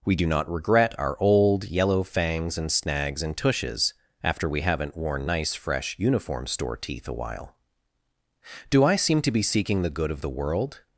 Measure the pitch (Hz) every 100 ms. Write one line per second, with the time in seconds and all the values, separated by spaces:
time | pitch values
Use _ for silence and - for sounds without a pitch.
0 | - 87 82 78 76 85 80 113 113 -
1 | 71 - 101 104 101 101 95 85 98 95
2 | 92 - 82 82 82 82 80 - - 71
3 | 71 71 78 - 135 - - 113 - -
4 | _ _ 80 - 82 76 85 78 73 82
5 | 78 69 71 85 78 - - 67 - -
6 | 107 123 - 65 65 - 64 57 - 60
7 | - 58 58 55 - _ _ _ _ _
8 | _ _ _ _ - - - 139 143 196
9 | - 156 147 110 101 107 101 98 87 76
10 | 76 73 69 65 71 85 139 - _